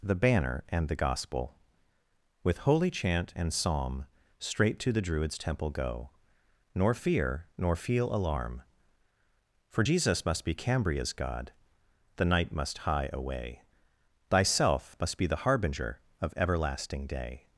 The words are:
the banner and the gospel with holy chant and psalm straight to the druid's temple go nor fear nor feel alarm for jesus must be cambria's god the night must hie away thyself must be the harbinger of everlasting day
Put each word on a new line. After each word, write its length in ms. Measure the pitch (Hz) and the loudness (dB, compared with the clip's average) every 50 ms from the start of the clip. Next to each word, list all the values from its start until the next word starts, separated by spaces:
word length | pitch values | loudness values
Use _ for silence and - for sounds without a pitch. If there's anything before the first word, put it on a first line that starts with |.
| - | 0
the 120 | 98 98 | 0 2
banner 480 | 92 123 127 123 98 69 64 64 - - - | 4 6 6 6 6 4 2 -2 -6 -6 -2
and 180 | - 85 80 | 0 0 0
the 80 | 71 78 | 0 0
gospel 600 | - 78 67 64 - - _ - 64 62 - - _ _ _ _ _ _ _ _ _ _ _ _ _ _ _ _ _ _ | 0 0 0 0 -2 -4 _ -4 -4 -4 -4 -10 _ _ _ _ _ _ _ _ _ _ _ _ _ _ _ _ _ _
with 160 | 92 85 - | 0 0 2
holy 300 | - 139 147 160 180 185 | 2 2 4 4 2 -2
chant 420 | - - - 95 87 85 87 - - | -2 -2 0 0 0 0 0 -4 -6
and 180 | - 85 82 - | -4 -4 -2 -2
psalm 520 | - - 92 78 71 67 64 65 67 65 - _ _ _ _ _ _ | -2 0 0 0 0 -2 -4 -6 -8 -10 -12 _ _ _ _ _ _
straight 400 | - - - - 107 107 - - | -10 -8 0 2 2 2 2 0
to 120 | - 131 | -2 0
the 120 | 113 110 | 0 0
druid's 360 | 95 87 80 76 78 76 - | 0 0 0 0 0 -2 -4
temple 340 | - - 85 76 - 80 78 | -4 -4 -4 -4 -2 -4 -6
go 400 | 71 - 65 62 58 60 60 - _ _ _ _ _ _ _ _ _ _ _ _ _ | -4 -4 -4 -4 -6 -8 -10 -14 _ _ _ _ _ _ _ _ _ _ _ _ _
nor 200 | 92 92 110 120 | 0 2 2 2
fear 540 | - - 175 175 113 69 64 65 76 - _ _ | 0 -2 0 0 2 0 0 -2 -4 -8 _ _
nor 180 | - 90 87 85 | -2 0 0 0
feel 380 | - - - 120 120 120 - 113 | 0 0 -2 0 0 0 0 0
alarm 480 | 107 95 80 76 65 60 60 60 62 - _ _ _ _ _ _ _ _ _ _ _ _ _ _ _ _ _ _ _ _ _ | 0 0 0 -2 -2 -4 -6 -8 -12 -14 _ _ _ _ _ _ _ _ _ _ _ _ _ _ _ _ _ _ _ _ _
for 120 | - - | 0 0
jesus 460 | 107 127 170 180 - 120 87 - - | 2 2 2 2 2 2 0 2 0
must 180 | 85 80 - - | -2 -2 0 -2
be 80 | 85 | -4
cambria's 600 | 80 - - 117 127 131 104 87 71 69 58 - | -4 -2 0 0 0 2 2 0 0 0 -2 -4
god 400 | - - 67 64 60 60 62 - _ _ _ _ _ _ _ _ _ _ _ _ _ | -4 -6 -6 -4 -4 -8 -8 -12 _ _ _ _ _ _ _ _ _ _ _ _ _
the 80 | - 98 | 0 2
night 280 | 87 90 87 85 - | 4 4 4 2 0
must 260 | - 78 73 - - - | -2 -4 -4 -4 -6 -4
hie 300 | - 82 76 71 69 67 | -2 0 0 0 -2 -2
away 500 | - 67 65 67 67 62 60 60 60 - _ _ _ _ _ _ _ _ _ _ _ _ _ _ | -4 -6 -6 -6 -6 -6 -8 -10 -12 -16 _ _ _ _ _ _ _ _ _ _ _ _ _ _
thyself 680 | - - 98 - - - 156 101 71 67 - - - _ | 4 4 6 4 4 4 4 4 4 2 -2 -10 -6 _
must 160 | - - - | -4 -4 0
be 120 | - 98 80 | -2 0 0
the 80 | 78 | 0
harbinger 640 | - - 127 135 120 98 76 71 - 64 57 57 - _ _ _ _ | 0 2 0 2 2 0 -2 -2 -2 -4 -6 -6 -10 _ _ _ _
of 140 | - 76 - | -4 -4 0
everlasting 680 | - 104 92 90 82 80 71 67 - - - - 69 69 | 0 0 2 2 2 0 -2 -2 -4 -6 -8 -6 -8 -6
day 400 | 69 71 65 60 60 64 - _ _ _ | -6 -6 -6 -6 -8 -10 -14 _ _ _